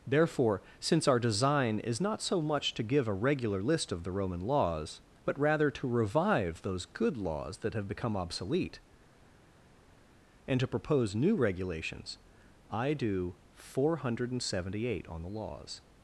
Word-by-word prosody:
Therefore, 145 -7 +3 0.2
since 165 -5 +3
our 130 -4 +7
design 120 0 +3
is 115 - -3
not 210 +3 0
so 195 -6 +1
much 150 -2 +1
to 125 - -3
give 140 +2 +2
a 105 - 0
regular 115 -2 +1
list 160 +6 +1
of 90 -5 -4
the 90 - -6
Roman 95 -2 -3
laws, 85 - 0 0.2
but - - -1
rather 150 0 +4
to 135 - -5
revive 100 -7 +2
those 95 -2 -4
good 115 +7 -1
laws 90 - -5
that 110 -1 -4
have 105 -3 -3
become 105 +1 -3
obsolete, 90 -3 -3 1.7
and 130 -2 +2
to 130 - +1
propose 125 - +1
new 175 - +4
regulations, 90 - -2 0.5
I 130 +8 0
do 95 -10 -2 0.2
four 155 +5 0
hundred 125 -1 -3
seventy 95 0 -2
eight 115 -7 -3
ON 80 0 -10
THE 85 - -9
LAWS. 105 -2 -9
115 Hz, 155 wpm, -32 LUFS, 95-140 Hz, 1.7 s, our